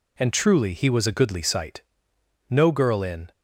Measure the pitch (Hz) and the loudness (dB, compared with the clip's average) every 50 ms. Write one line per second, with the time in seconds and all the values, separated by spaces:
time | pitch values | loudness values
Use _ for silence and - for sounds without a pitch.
0 | _ _ _ _ 127 123 - - - 208 202 156 113 95 87 - - 135 120 117 | _ _ _ _ -2 -2 -2 0 2 2 4 4 2 -2 -4 -2 0 0 0 0
1 | 101 110 98 - 135 110 95 87 80 - - 95 82 76 _ - _ _ _ _ | 0 -2 0 0 0 0 0 -6 -4 -4 -4 -4 -8 -8 _ -20 _ _ _ _
2 | _ _ _ _ _ _ _ _ _ _ 123 139 156 170 151 127 135 123 113 101 | _ _ _ _ _ _ _ _ _ _ 2 4 4 4 4 2 0 0 0 -2
3 | 95 92 85 82 85 85 _ _ | -4 -6 -8 -10 -12 -16 _ _